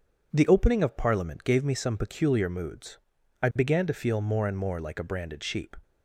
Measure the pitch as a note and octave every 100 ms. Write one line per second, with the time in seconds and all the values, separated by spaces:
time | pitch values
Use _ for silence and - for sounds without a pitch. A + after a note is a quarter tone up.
0 | _ _ _ D3+ D3+ F#3+ A#3 A#3 D3 -
1 | A#2+ G#2+ E2+ D2 - B2 C#3 C3 B2+ G#2+
2 | A2+ - D#3 B2 F2+ F2+ D#2+ - - -
3 | _ _ _ _ B2+ - B2+ D#3+ F3+ C3+
4 | A#2+ G#2+ G#2+ G#2+ G#2 G2 F#2+ F2 D#2 D#2+
5 | E2+ F#2 E2+ D2 - G#2+ - - _ _